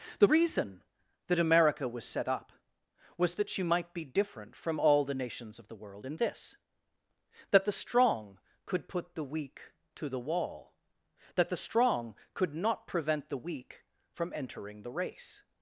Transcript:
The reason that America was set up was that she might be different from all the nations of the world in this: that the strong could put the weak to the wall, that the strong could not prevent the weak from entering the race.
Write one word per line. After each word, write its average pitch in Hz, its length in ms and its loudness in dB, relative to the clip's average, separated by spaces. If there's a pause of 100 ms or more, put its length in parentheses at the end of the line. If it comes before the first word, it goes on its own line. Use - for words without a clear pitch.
(180)
The 202 80 8
reason 196 580 2 (440)
that 170 120 2
America 160 480 4
was 117 180 -4
set - 220 0
up 127 260 -4 (640)
was 175 180 2
that 208 140 0
she - 140 -2
might 170 300 0
be 160 120 -6
different 135 500 -2
from 160 240 -4
all 147 240 8
the 139 100 -2
nations 123 460 -6
of 113 80 -14
the 117 80 -12
world 104 320 -12
in 151 120 -6
this: - 380 -2 (960)
that 196 160 6
the 208 60 0
strong 120 680 0 (260)
could 175 220 -4
put 175 280 -8
the 156 80 -6
weak 143 480 -8 (240)
to 143 140 -6
the 127 100 -4
wall, 123 580 -6 (580)
that 170 140 2
the 180 60 -2
strong 160 600 2 (180)
could 160 200 -2
not 190 340 -2
prevent 151 420 -2
the 139 80 -2
weak 139 460 -10 (280)
from 170 220 -4
entering 104 480 -8
the 120 100 -8
race. - 520 -6 (180)